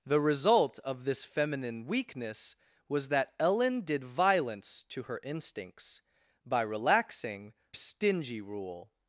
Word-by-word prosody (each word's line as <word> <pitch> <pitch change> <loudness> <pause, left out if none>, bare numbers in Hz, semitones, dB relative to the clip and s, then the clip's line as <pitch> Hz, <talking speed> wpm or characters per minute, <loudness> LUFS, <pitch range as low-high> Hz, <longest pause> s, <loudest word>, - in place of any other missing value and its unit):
The 145 +2 +4
result 150 - +5
of 130 -1 -7
this 135 -1 0
feminine 135 -6 -3
weakness 150 - -2 0.3
was 140 -1 -1
that 140 -2 +2
Ellen 245 +9 +3
did 150 - -2
violence 125 - +2
to - - -5
her - - -7
instincts 145 - -5 0.4
by 125 - +2
relaxing 110 - +1 0.2
stingy 165 - +1
rule. 95 -4 -10
135 Hz, 120 wpm, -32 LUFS, 115-165 Hz, 0.4 s, result